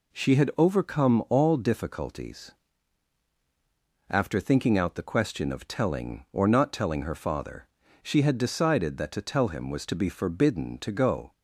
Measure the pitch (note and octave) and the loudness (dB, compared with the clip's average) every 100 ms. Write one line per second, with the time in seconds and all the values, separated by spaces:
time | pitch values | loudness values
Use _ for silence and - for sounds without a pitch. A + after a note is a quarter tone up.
0 | _ - - C3+ C#3+ - E3+ G3 - D3+ | _ -4 2 4 4 4 2 2 -2 2
1 | C3 A#2 - B2 D#3 D#3 A2 A2 - - | 4 4 4 2 4 2 0 -2 -4 -6
2 | B1+ - A#1 - - _ _ _ _ _ | -8 -8 -12 -14 -20 _ _ _ _ _
3 | _ _ _ _ _ _ _ _ _ _ | _ _ _ _ _ _ _ _ _ _
4 | _ F#2+ G2 G2+ - C3+ B2+ G2 F2 - | _ -2 0 -2 2 2 4 4 2 -4
5 | - A#2 G#2+ - C#2 C2 - - G#2 C2+ | -2 -2 -2 -4 -4 -4 -8 -4 -2 -2
6 | A#1+ A#1+ - - G2+ A#2+ C#3+ - F#2+ D2+ | -6 -12 -8 0 4 4 2 -2 -4 -2
7 | D2+ D2 - D2 B1+ A#1+ - _ _ _ | -4 -6 -4 -6 -6 -14 -18 _ _ _
8 | - D3+ C#3+ B2 A#2+ - E3 C#3+ D#2+ C#2 | 0 2 2 0 -2 0 0 2 0 -4
9 | D2+ - - C#3+ A#2 D2 C2 C#2 - F2 | -6 -6 -4 0 0 -2 -6 -6 -4 -2
10 | F#2 - F#2+ E2+ D3 E2+ B1 A#1+ - G#2 | -2 -2 -4 2 0 0 -6 -8 -8 -2
11 | B2+ C2+ A1+ _ | 0 -2 -8 _